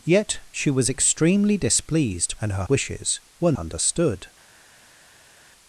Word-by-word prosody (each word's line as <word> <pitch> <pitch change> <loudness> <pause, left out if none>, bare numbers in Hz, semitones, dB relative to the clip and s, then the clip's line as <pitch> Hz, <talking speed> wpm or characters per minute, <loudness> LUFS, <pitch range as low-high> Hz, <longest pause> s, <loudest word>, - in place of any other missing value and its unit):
Yet 200 +6 +1
she 150 - -1
was 130 -2 +1
extremely 195 - +3
displeased 125 - 0
and 110 -2 -4
her 95 0 -5
wishes 110 -6 -1 0.2
were 175 -2 +2
understood. 80 -1 -1
140 Hz, 105 wpm, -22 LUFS, 105-175 Hz, 0.2 s, extremely